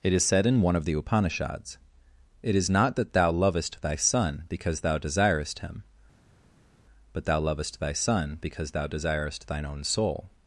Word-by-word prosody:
It 95 - +2
is 90 0 +5
said 95 +4 +4
in 120 -3 +5
one 90 0 +3
of 85 -3 -1
the 85 - -1
Upanishads: 85 +3 -2 0.6
It 110 - 0
is 95 -1 +2
not 95 +1 +4
that - - -2
thou 85 -2 +5
lovest 85 -1 0
thy - - -2
son 75 +2 +2
because 85 -2 -4
thou 80 -2 0
desirest 75 +2 +1
him, - - -12 1.3
but - - -7
thou 75 -1 +2
lovest 75 -1 -3
thy 70 - -3
son 80 -5 0
because - - -7
thou - - -3
desirest 75 -1 -4
thine 75 0 -5
own 70 0 -9
soul. 95 +3 -1
85 Hz, 180 wpm, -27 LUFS, 75-95 Hz, 1.3 s, is